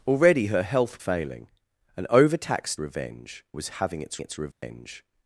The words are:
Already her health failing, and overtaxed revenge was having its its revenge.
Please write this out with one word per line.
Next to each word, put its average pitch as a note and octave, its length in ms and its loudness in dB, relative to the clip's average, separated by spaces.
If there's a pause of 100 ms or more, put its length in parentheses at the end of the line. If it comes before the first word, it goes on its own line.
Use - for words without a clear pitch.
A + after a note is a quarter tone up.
Already C#3 400 6
her G2+ 160 2
health A#2+ 380 0
failing, D2 520 -4 (480)
and F#2 120 -8
overtaxed D3 680 4
revenge C2 760 -8
was - 260 -10
having F2 220 -2
its - 180 -12
its - 180 -10
revenge. A#1+ 720 -12 (200)